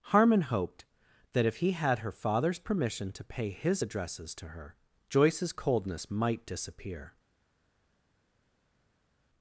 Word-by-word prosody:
Harmon 215 0 +7
hoped 115 - -3 0.5
that 120 - +4
if 115 - +1
he 180 +2 +2
had 145 - +1
her 115 0 -6
father's 120 +12 0
permission 120 - -2
to - - -12
pay 115 -5 -5
his 170 - 0
addresses 85 -4 -5
to 80 - -13
her, 80 -2 -15 0.3
Joyce's 155 +4 +4
coldness 100 - -2
might 115 +2 -1
disappear. - - -9
115 Hz, 120 wpm, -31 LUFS, 100-165 Hz, 0.5 s, Harmon